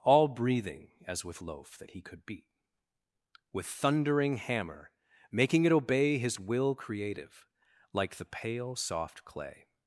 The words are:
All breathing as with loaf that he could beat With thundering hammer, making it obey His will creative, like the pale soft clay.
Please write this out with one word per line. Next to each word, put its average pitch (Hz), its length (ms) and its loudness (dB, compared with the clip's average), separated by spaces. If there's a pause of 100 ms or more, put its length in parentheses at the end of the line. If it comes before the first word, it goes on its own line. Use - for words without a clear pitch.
All 151 240 8
breathing 117 640 -2 (140)
as 90 180 -6
with 87 200 -10
loaf 78 360 -12
that - 120 -18
he 90 120 -12
could 85 260 -18
beat - 220 -14 (1040)
With 185 140 -6
thundering 143 720 2
hammer, 87 540 -6 (400)
making 135 340 4
it 170 60 8
obey 143 460 4
His 117 220 -2
will 127 360 0
creative, 101 720 -8 (460)
like 98 240 -2
the 113 100 -10
pale 120 500 -6
soft - 500 -4
clay. - 420 -12 (180)